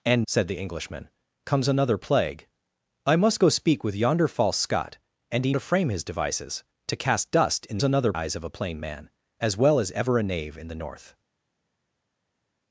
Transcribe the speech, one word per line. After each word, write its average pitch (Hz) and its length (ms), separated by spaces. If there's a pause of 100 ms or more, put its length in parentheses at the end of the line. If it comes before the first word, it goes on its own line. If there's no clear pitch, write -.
"And," 120 240
said 95 220
the 80 100
Englishman, 82 500 (380)
"comes 139 200
another 135 300
plague. 85 500 (600)
I 151 100
must 208 220
go 175 100
speak - 340
with 104 120
yonder 139 340
false 101 300
Scot, - 400 (320)
and 127 160
he 139 80
to 139 80
frame 180 300
his 90 160
devices, 76 580 (240)
to - 80
cast - 380
dust 151 320
in 107 160
another 135 320
eyes 82 240
of 82 80
a 80 60
plain 85 280
man, 76 300 (320)
as 107 160
well 135 240
as 98 100
ever 123 260
a 110 60
knave 80 340
in 80 120
the 80 100
north. - 380 (1500)